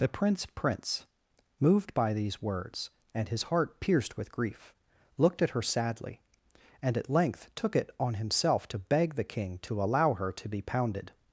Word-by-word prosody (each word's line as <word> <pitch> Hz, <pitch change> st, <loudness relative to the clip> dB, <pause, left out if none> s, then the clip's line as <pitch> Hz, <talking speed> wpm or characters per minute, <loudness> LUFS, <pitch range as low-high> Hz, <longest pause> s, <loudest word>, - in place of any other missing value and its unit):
The 130 Hz, -, +4 dB
Prince 200 Hz, -1 st, +1 dB
Prince, -, -, -1 dB, 0.5 s
moved 190 Hz, +7 st, +5 dB
by 115 Hz, -3 st, +2 dB
these 105 Hz, -2 st, -2 dB
words, 95 Hz, -4 st, -4 dB, 0.2 s
and 110 Hz, -2 st, -3 dB
his 115 Hz, -1 st, +1 dB
heart 165 Hz, -2 st, 0 dB
pierced 165 Hz, -, +1 dB
with -, -, -7 dB
grief, -, -, -5 dB, 0.4 s
looked 170 Hz, +4 st, +4 dB
at 165 Hz, -, +3 dB
her 120 Hz, -, -1 dB
sadly, 115 Hz, 0 st, -2 dB, 0.6 s
and 125 Hz, -2 st, 0 dB
at -, -, -3 dB
length 165 Hz, +5 st, +1 dB
took 220 Hz, -3 st, -3 dB
it -, -, +2 dB
on 130 Hz, -3 st, 0 dB
himself 110 Hz, -1 st, +3 dB
to -, -, -5 dB
beg 150 Hz, -, +2 dB
the -, -, -1 dB
King 95 Hz, -6 st, -6 dB
to 100 Hz, +1 st, -3 dB
allow 155 Hz, +9 st, +4 dB
her 95 Hz, -4 st, -3 dB
to 95 Hz, -, -10 dB
be 105 Hz, -1 st, -5 dB
pounded. 115 Hz, -3 st, -2 dB
120 Hz, 180 wpm, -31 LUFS, 105-160 Hz, 0.6 s, moved